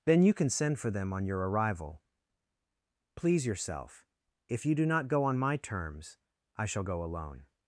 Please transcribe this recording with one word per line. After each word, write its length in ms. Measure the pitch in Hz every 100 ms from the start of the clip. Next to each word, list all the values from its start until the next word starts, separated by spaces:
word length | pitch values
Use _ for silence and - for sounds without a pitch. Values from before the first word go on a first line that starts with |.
"Then 180 | - 165
you 100 | 185
can 160 | 208 143
send 300 | - 151 147
for 100 | 117
them 240 | 101 95
on 120 | 95
your 140 | 95 95 92
arrival. 540 | 104 110 85 76 78 _ _ _ _ _ _ _ _ _ _ _
Please 300 | - 170 175
yourself. 600 | 127 95 - 73 60 - _ _ _ _ _
If 180 | 120
you 100 | 147
do 100 | 156
not 220 | 160 160 135
go 160 | 147
on 140 | 139 127
my 200 | 131 143
terms, 600 | - 101 80 76 76 - _ _ _ -
I 80 |
shall 180 | 107 107
go 220 | 95 87
alone." 420 | 82 85 78 65 69 _